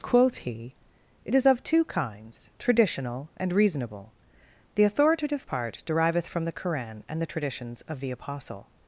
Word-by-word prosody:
Quoth 250 0 +5
he, 120 +1 -8 0.5
'It 230 - -1
is 270 0 +6
of 265 -2 +6
two 325 +1 +5
kinds, 115 - -5
traditional 150 - +1
and 185 -1 -2
reasonable. 120 - +1 0.6
The 210 - +6
authoritative 290 +6 +3
part 120 -2 -5
deriveth 165 +1 +2
from 170 -1 -3
the 165 - -3
Koran 120 - -5
and 160 +1 -4
the 165 - -1
Traditions 130 -7 -5
of 155 -5 -8
the 135 -2 -4
Apostle. 130 -5 -7
160 Hz, 155 wpm, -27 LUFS, -, 0.6 s, is